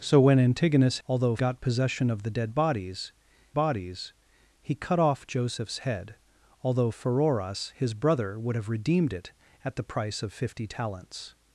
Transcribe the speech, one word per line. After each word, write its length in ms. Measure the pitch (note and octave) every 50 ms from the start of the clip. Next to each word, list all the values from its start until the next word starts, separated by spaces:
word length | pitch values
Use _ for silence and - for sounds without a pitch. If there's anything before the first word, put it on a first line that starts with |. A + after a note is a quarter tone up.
| -
So 160 | - D#3 C#3+
when 200 | B2+ C#3 C#3 C3
Antigonus 600 | B2+ B2 B2 - E3+ E3+ D3 C#3 C3 B2+ - - -
although 300 | - B2+ B2 B2+ B2 A2+
got 240 | - C3 B2+ B2+ -
possession 480 | - C3 A#2 B2 C3 B2+ - - C3 A#2+
of 140 | A#2 G#2
the 80 | G2+ A#2
dead 240 | G2+ A#2 A2+ A2 A2+
bodies 580 | D3+ D#3 D#3+ C#3+ G#2 F#2 F#2 F#2 - - - _ _ _ _ _ _ _ _ _
bodies, 600 | C#3+ D3+ D#3 C3+ G#2 F2+ F2+ F#2 - - - _ _ _ _ _ _ _ _ _ _
he 140 | _ - C#3+
cut 240 | - - - F3+ E3+
off 260 | E3 D3+ C#3 - -
Joseph's 540 | - - B2+ B2 A#2+ - - A2+ - - -
head, 340 | - C3+ A2+ F#2 F2+ G#2 - _ _ _ _ _ _ _ _ _
although 300 | - C3 B2 B2+ B2 A#2
Pheroras 800 | G#2+ - - B2+ A#2+ C3 D3+ D#3+ C3+ G#2+ F#2 F#2 G2 - - - -
his 180 | - C3+ A#2+ A2
brother 440 | G#2+ D3 D3+ E3 B2+ G#2+ F#2+ G2+
would 160 | A2+ A2+ A#2+ A2+
have 160 | A#2 G#2 G#2+
redeemed 420 | A#2 A2 G#2 D3+ E3+ F3+ F3 B2+
it 200 | G2 F2 - - _ _ _ _ _ _ -
at 120 | C3 -
the 80 | - A#2
price 380 | - - B2+ G#2+ G#2+ G#2 -
of 100 | - G2+
fifty 360 | - - B2+ A2+ - - A2+
talents. 680 | G#2 - - A#2+ A2 G2 F2+ F2 _ - - - - _ _ _ _